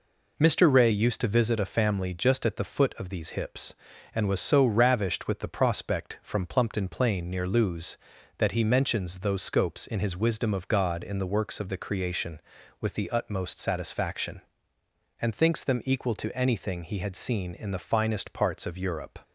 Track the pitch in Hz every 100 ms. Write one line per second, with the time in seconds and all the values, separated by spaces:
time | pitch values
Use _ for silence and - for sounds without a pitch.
0 | _ _ _ _ 156 - 170 131 117 104
1 | 120 - 110 113 110 110 95 - 107 101
2 | 92 87 139 131 113 - 101 - 135 -
3 | 92 92 78 - 82 - - - - -
4 | - 113 101 98 - 143 131 104 123 120
5 | 95 - - 101 90 - 127 110 - 90
6 | - - - 101 90 - 117 - 95 -
7 | 123 95 87 92 92 113 104 85 - -
8 | - - - - 104 117 110 127 139 107
9 | 90 90 101 98 - 127 90 - - 107
10 | 101 87 117 110 110 98 - 104 92 85
11 | 82 98 92 101 107 - 95 95 - 98
12 | 90 87 - 78 _ - - _ 107 -
13 | 92 117 - 98 92 - - 87 85 -
14 | 87 - - - _ _ _ _ _ _
15 | _ _ 117 - 165 156 - 123 131 131
16 | 123 107 110 - 127 117 - 87 82 101
17 | 98 92 - 110 90 87 104 95 - 110
18 | 110 107 - - 98 82 98 85 92 80
19 | 67 - _